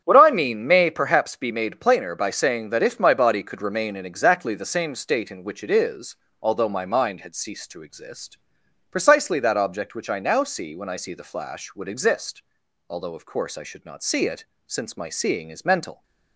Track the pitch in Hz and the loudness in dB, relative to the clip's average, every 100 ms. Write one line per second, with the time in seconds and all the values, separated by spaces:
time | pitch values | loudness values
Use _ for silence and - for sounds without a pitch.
0 | - 240 311 220 131 107 123 180 170 160 | 8 10 10 6 0 -2 4 6 6 0
1 | 135 160 - - 127 113 110 - 226 247 | 2 2 2 -6 -4 -2 -4 0 2 2
2 | 92 85 101 - 143 117 107 117 214 - | 0 -2 -2 2 0 0 -2 0 0 4
3 | 180 127 120 104 - - 101 110 110 98 | 4 6 4 2 -4 -6 -4 -2 -4 -6
4 | 92 90 147 180 123 98 98 175 165 123 | -10 2 2 4 -2 -6 -4 -4 -4 -8
5 | - 131 101 95 92 92 104 214 131 65 | -2 -2 -2 -10 -10 -10 0 0 0 -6
6 | - - _ _ 110 110 110 98 92 120 | -14 -18 _ _ -2 0 0 -2 0 0
7 | 117 87 85 - - 92 - 85 76 - | 0 -4 -14 -12 -12 -12 -14 -16 -18 -18
8 | - - - _ _ _ _ _ _ 185 | -16 -16 -18 _ _ _ _ _ _ 2
9 | 285 294 - 160 117 104 98 95 98 117 | 6 6 4 2 2 2 0 -2 -8 -8
10 | 110 101 110 233 285 - 80 82 98 90 | -4 -4 0 0 -2 -6 -10 -8 -8 -8
11 | - 80 - 85 71 78 - - 95 120 | -8 -12 -10 -8 -8 -10 -12 -10 -10 -2
12 | 202 185 - - _ _ _ _ _ 87 | -2 -2 -6 -14 _ _ _ _ _ -8
13 | 87 82 - - 85 - 76 - 82 71 | -8 -10 -8 -6 -6 -8 -14 -16 -18 -10
14 | - 294 131 80 - _ _ - 110 - | -6 -2 -2 -4 -16 _ _ -8 -8 -10
15 | 82 - 226 110 80 78 170 185 - - | -10 -4 -2 -2 -6 -6 0 0 -2 -16
16 | _ _ _ | _ _ _